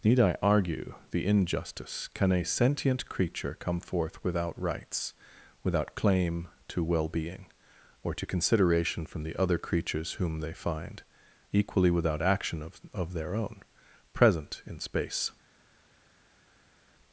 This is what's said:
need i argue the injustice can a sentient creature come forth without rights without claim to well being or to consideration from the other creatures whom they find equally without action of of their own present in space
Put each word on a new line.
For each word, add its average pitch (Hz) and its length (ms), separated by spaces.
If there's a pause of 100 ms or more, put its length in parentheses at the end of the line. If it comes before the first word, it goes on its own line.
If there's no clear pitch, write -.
need 120 160
i 98 220
argue 101 540 (160)
the - 160
injustice - 800
can 95 240
a 90 120
sentient 131 640
creature - 460
come 87 260
forth 82 440
without 85 360
rights - 540 (500)
without 82 300
claim 87 560 (200)
to 87 140
well 80 240
being 85 440 (500)
or 85 140
to - 100
consideration 85 800
from - 160
the 78 140
other 90 240
creatures - 540
whom 80 260
they 78 140
find 82 500 (480)
equally 95 400
without 82 300
action 85 420
of - 180 (120)
of 90 200
their 82 220
own - 260 (520)
present 87 520
in 78 140
space - 520 (1800)